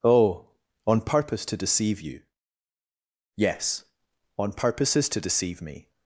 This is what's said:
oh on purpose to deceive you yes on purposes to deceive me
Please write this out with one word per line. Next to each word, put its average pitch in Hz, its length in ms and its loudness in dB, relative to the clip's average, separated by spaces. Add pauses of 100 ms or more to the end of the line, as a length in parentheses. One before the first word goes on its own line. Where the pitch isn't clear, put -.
oh 117 440 4 (400)
on 110 140 4
purpose 147 440 -2
to 110 120 -6
deceive 98 440 0
you 69 220 -12 (1120)
yes - 500 -2 (520)
on 101 160 -2
purposes 139 560 0
to - 120 -4
deceive 90 400 -4
me 73 300 -14 (140)